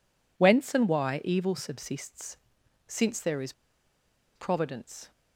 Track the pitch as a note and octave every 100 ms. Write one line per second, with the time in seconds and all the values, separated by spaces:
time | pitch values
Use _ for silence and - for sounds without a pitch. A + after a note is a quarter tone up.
0 | _ _ _ _ F#3 A#3+ - C4+ G#3+ D#3
1 | C3+ C#3 - F#3 F#3 F3+ - B2 - C#3
2 | - - - - _ _ _ _ _ -
3 | A3 - F3 D3 C3+ - _ _ _ _
4 | _ _ _ _ - F3 D3 B2 - -
5 | - _ _